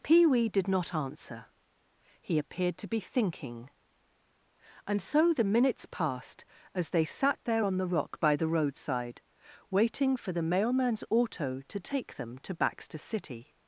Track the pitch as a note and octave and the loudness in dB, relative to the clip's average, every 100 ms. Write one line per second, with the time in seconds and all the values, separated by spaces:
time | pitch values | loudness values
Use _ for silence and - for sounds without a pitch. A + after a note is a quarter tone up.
0 | - E4+ E4 B3 A3+ G3+ F#3+ F#3+ E3+ E3 | 6 6 8 4 2 0 2 0 0 -2
1 | C3+ C3 - A2+ A2+ _ _ _ _ _ | -2 -6 -8 -10 -14 _ _ _ _ _
2 | _ _ - D#3 - - F3+ F3 F3+ A3+ | _ _ -2 -2 -2 -2 -2 -2 -4 -4
3 | - C4 G3+ - B2 A#2+ B2 _ _ _ | -2 0 0 -2 -10 -10 -14 _ _ _
4 | _ _ _ _ _ _ - - - G#3 | _ _ _ _ _ _ -20 -16 -4 -2
5 | - D4 E4+ D#4 G3 A3 C4 - - - | 2 4 4 4 2 4 2 0 -6 -2
6 | D#3 B2+ - - - - - F#3 E3 E3+ | -2 -2 -8 -12 -16 -20 -8 -4 0 0
7 | D#3 - C#4 - - A3+ G3+ F#3 F3+ E3+ | 0 0 0 0 -2 0 0 0 0 0
8 | - - D3+ D3 D#3+ E3 D3 - - B2+ | -2 0 2 2 2 0 0 -2 -2 -2
9 | A#2+ - _ _ - - _ F#3+ A3 - | -4 -12 _ _ -20 -20 _ 0 2 2
10 | C4+ C4 - E3+ D#3+ F3+ A3+ B3+ B3+ A3 | 0 0 -2 -2 0 2 2 2 0 -2
11 | - A3+ A#3 - C#3 C3 - G3+ - C#4 | 0 2 2 -2 -4 -4 -6 -8 -4 -6
12 | - - A#2 B2+ - F3+ B2+ - - D#3 | -6 -10 -8 -8 -8 0 -2 -2 -10 -8
13 | - G#3+ - A#2 - _ | -6 -6 -6 -12 -12 _